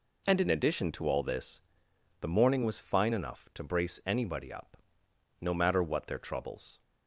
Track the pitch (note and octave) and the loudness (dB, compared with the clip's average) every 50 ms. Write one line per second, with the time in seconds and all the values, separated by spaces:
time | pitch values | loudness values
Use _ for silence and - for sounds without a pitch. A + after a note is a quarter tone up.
0 | _ _ _ _ _ G3 - - - F2 E2 D#2 G2 D3+ - - G2+ E2+ D#2 - | _ _ _ _ _ 2 2 2 4 2 2 2 2 0 0 0 -2 -2 -2 -2
1 | E2 D2 C#2+ C#2+ C2+ C2 B1+ C2 - - - - _ _ _ _ _ _ _ _ | 0 2 2 2 0 0 -4 -4 -4 -8 -10 -12 _ _ _ _ _ _ _ _
2 | _ _ _ _ - E2+ E2+ G2+ A#2+ B2+ C3+ C3 A#2+ A2 G#2 - - - - F#2+ | _ _ _ _ -6 0 4 4 4 4 4 2 0 -2 -2 -4 -4 0 2 2
3 | G2+ A2+ A2+ G2+ D#2+ B1 - - - - _ - D2+ C#2+ F2 F2 F2 F2 - - | 2 2 0 -2 -4 -6 -8 -12 -18 -18 _ -12 -6 -2 0 0 2 0 -2 -4
4 | _ F#2 G#2 B2 A#2+ F2+ D#2+ C#2 C2 C2 A1+ - - _ - - _ _ _ _ | _ -2 -2 -2 -2 -4 -4 -6 -6 -8 -12 -12 -14 _ -20 -20 _ _ _ _
5 | _ _ _ _ _ _ _ _ F2 F2+ F2 E2+ F2 F2+ - F#2 F2 D2+ D#2 C#2+ | _ _ _ _ _ _ _ _ -2 -2 2 4 4 4 4 2 2 2 -2 -4
6 | - - C#2+ C2+ - - D2+ B1+ B1 A#1+ G1+ - - - - _ _ _ _ _ | -4 -4 -8 -8 -6 -6 -6 -4 -6 -6 -10 -10 -14 -16 -16 _ _ _ _ _
7 | _ | _